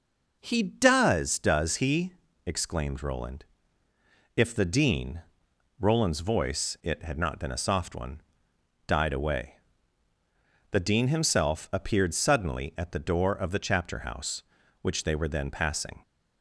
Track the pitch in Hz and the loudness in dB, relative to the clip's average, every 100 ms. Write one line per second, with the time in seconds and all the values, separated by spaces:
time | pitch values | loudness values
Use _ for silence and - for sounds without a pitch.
0 | _ _ _ _ - 233 185 - 262 262 | _ _ _ _ -2 -2 -2 4 6 8
1 | 214 90 69 - 104 78 80 - 131 151 | 6 4 2 0 4 4 2 0 2 2
2 | 185 - _ _ - - - 82 71 67 | -2 -8 _ _ -8 -6 -4 -2 -2 -4
3 | 71 64 60 67 - _ _ _ _ _ | -6 -6 -8 -10 -18 _ _ _ _ _
4 | _ _ _ - 117 - 90 123 151 73 | _ _ _ 0 0 2 0 2 2 0
5 | 64 80 - _ _ _ _ _ 101 117 | -4 -10 -14 _ _ _ _ _ 2 4
6 | 101 78 85 110 65 - - - 87 73 | 2 0 0 0 0 -2 -6 -4 -4 -4
7 | 78 73 82 - 73 64 - 98 87 - | -4 -2 -2 -2 -6 -4 -2 -2 -2 -10
8 | 62 71 _ _ _ _ _ _ - 82 | -10 -12 _ _ _ _ _ _ -2 0
9 | 78 67 76 67 - - _ _ _ _ | 2 0 -2 -2 -4 -18 _ _ _ _
10 | _ _ _ _ _ _ _ 104 90 107 | _ _ _ _ _ _ _ -2 2 2
11 | 127 160 160 - 73 80 - 95 - 104 | 2 2 2 2 2 -2 -4 -6 0 2
12 | 90 - - 139 90 64 71 - 85 78 | 2 0 2 2 0 -6 -6 -6 -6 -6
13 | 71 85 92 98 90 98 - 95 - 65 | -2 0 0 0 -4 -4 -2 -2 -2 -8
14 | 62 58 - - _ _ _ _ 92 - | -8 -8 -8 -10 _ _ _ _ -4 -2
15 | 82 78 80 76 69 - 80 - - - | -2 0 0 -2 -4 -2 -2 -2 -8 -12
16 | _ _ _ _ | _ _ _ _